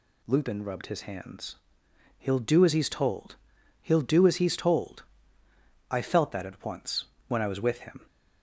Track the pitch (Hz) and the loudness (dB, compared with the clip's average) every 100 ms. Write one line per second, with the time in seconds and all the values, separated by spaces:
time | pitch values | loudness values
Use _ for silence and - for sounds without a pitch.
0 | _ _ - 139 135 104 101 95 - 104 | _ _ 0 0 0 -6 -6 -10 -8 -10
1 | - 95 - 92 - - _ _ _ _ | -8 -12 -12 -14 -16 -18 _ _ _ _
2 | _ _ - 131 110 160 180 156 143 - | _ _ -2 -2 4 6 6 4 -2 -2
3 | 135 95 - - _ _ _ _ - 160 | -2 -2 -12 -20 _ _ _ _ 0 0
4 | 127 156 185 - 175 - 175 156 87 - | 4 6 6 4 -2 0 0 0 -2 -14
5 | - _ _ _ _ _ _ _ _ 127 | -20 _ _ _ _ _ _ _ _ -6
6 | - 175 147 95 92 90 110 90 - - | 0 0 0 -4 -10 -10 -10 -10 -6 -8
7 | - _ _ 117 104 95 117 117 - - | -8 _ _ -2 -2 -2 -2 -4 -12 -18
8 | - _ _ _ | -20 _ _ _